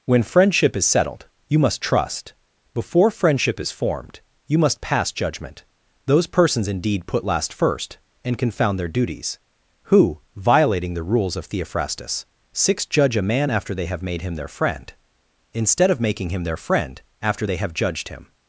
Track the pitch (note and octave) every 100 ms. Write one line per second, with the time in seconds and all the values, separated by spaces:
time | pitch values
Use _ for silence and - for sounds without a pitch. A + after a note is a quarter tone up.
0 | - B2 A2+ F3+ G3 F3 C#3+ G2+ - -
1 | D2+ - - _ _ D3+ C3+ - - A#2
2 | C#2+ - - _ _ _ _ - - E3+
3 | G#3+ - E3+ C#3 - G2+ - - A2+ D2
4 | A#1+ - _ _ - D#3 D3+ - - C3+
5 | F2+ - F2 D2+ C#2+ - _ _ _ _
6 | - D3 E3+ - E3 B2 G2 G2 G#2 G2+
7 | - B2 G2+ E2 - - D3+ C2+ - -
8 | _ _ B2 A#2+ A#2+ - A2 G2 E2+ G2+
9 | G#2 C#2+ - - _ _ _ _ - G3+
10 | G#2 D#2 _ - F#2+ C#3 C#3+ F#2 F2 E2+
11 | E2 A#2 F#2+ F2 - G2 E2 E2+ C#2+ -
12 | - - - _ _ - - - - -
13 | C#3 A2+ F#2+ B2 C#3+ A2 - F#2 E2+ F2
14 | F#2 F2 F2+ E2 C#2+ - D#3 C#2 - _
15 | _ _ _ _ _ A#2 A2+ - F#3+ C#3
16 | A2+ G#2 F2+ F2+ E2+ D#2+ - F3+ C#2+ C2
17 | _ _ G#2+ G#2 G2+ F2 G2 E2 G2+ E2
18 | - C#2+ - _